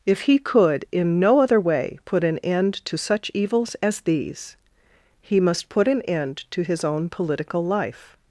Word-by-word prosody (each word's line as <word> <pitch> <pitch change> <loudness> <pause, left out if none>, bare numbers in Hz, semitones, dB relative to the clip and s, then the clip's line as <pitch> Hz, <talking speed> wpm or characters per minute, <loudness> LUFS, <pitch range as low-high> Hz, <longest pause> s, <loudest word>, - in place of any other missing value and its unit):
If 195 -1 +2
he 280 -1 +5
could 175 - +3
in 175 -1 +1
no 230 +9 +6
other 250 -4 +5
way 170 -6 -1
put 180 -3 -1
an 165 -1 0
end 180 +3 0
to 165 - -4
such 210 +5 -2
evils 225 +4 -1
as 210 +1 0
these, 160 -5 -4 0.6
he 200 - +1
must 175 -2 0
put 205 +2 +2
an 265 -2 +2
end 150 -4 -4
to 180 - -2
his 170 -1 -3
own 155 +2 -2
political 160 0 -4
life. 200 +4 -4
180 Hz, 180 wpm, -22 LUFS, 170-210 Hz, 0.6 s, no